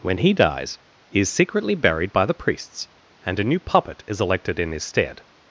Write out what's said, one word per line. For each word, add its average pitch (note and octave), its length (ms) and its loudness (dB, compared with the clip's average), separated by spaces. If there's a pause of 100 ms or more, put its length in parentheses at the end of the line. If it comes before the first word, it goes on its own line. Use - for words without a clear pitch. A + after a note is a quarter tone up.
When F#2 180 -2
he F#3+ 140 4
dies D2 460 0 (300)
he G2+ 100 2
is G2 100 2
secretly E3+ 460 0
buried F2 380 0
by F#2+ 120 4
the - 80 -2
priests, - 540 -6 (360)
and F2+ 140 -4
a G#2 60 0
new C#3 160 0
puppet - 480 0
is G2+ 120 -6
elected F#2 380 0
in E2+ 140 -2
his D#2 120 -6
stead. - 380 -2 (300)